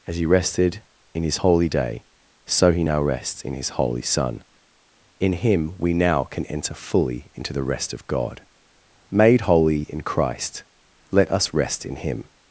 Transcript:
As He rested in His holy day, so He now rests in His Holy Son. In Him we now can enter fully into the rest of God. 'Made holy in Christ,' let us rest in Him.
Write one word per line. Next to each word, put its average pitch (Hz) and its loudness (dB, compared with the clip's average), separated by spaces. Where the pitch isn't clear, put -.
As 85 -4
He 85 0
rested 90 2
in 82 -4
His 78 -2
holy 85 4
day, 62 -4
so - 4
He 85 0
now 76 0
rests 71 -4
in 67 -8
His 67 -8
Holy 60 -2
Son. 60 -4
In 95 2
Him 87 0
we 87 0
now 85 2
can - -6
enter 76 -6
fully 65 -2
into 62 -10
the 69 -4
rest 65 -4
of - -14
God. 60 -4
'Made 113 6
holy 80 4
in 78 -8
Christ,' - -4
let 98 4
us - -2
rest 71 -2
in 67 -8
Him. 62 -6